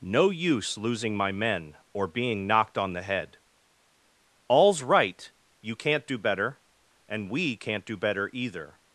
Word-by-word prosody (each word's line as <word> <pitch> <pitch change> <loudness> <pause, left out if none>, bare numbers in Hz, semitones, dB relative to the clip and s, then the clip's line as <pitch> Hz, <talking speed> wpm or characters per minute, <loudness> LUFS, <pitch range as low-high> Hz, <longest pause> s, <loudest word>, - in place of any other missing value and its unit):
No 115 - +4
use 170 - -1
losing 115 -1 -2
my 100 -1 0
men, 95 -8 -2 0.2
or 100 -1 -2
being 115 -5 -2
knocked 110 0 +3
on 95 -2 -1
the 90 0 -7
head." 100 0 -4 1.1
"All's 200 -6 +7
right 95 -7 +3 0.3
you 115 +1 -7
can't 150 +4 0
do 130 -5 -5
better, - - -1 0.5
and 105 -3 -6
we 160 -9 0
can't 105 -1 -5
do 110 - -7
better 100 -1 -1
either." 125 -2 -7
110 Hz, 155 wpm, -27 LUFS, 100-125 Hz, 1.1 s, All's